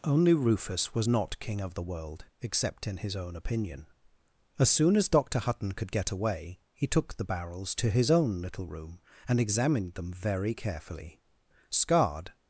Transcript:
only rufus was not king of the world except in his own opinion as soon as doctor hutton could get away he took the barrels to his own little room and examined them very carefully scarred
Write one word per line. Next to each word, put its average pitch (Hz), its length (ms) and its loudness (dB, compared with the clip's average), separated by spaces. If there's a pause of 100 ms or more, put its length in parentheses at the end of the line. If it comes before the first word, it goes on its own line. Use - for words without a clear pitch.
only 165 300 6
rufus 113 600 2
was 110 120 2
not 117 340 0
king 104 200 -6
of 95 140 -6
the 90 100 -4
world 80 400 -8 (160)
except - 460 -4
in 98 120 -6
his 101 180 -6
own 87 200 -8
opinion 87 520 -4 (720)
as 131 100 6
soon 170 260 6
as 208 140 2
doctor 135 300 4
hutton 101 320 -2
could 95 200 -6
get 101 200 0
away 92 480 -4 (120)
he - 140 -2
took - 300 0
the 104 100 -4
barrels 87 500 -6
to 117 140 0
his 120 220 4
own 127 280 4
little 87 280 -8
room 80 340 -12 (260)
and 123 140 2
examined 113 540 0
them 90 180 -8
very 98 420 -2
carefully 82 680 -8 (480)
scarred 87 640 0 (160)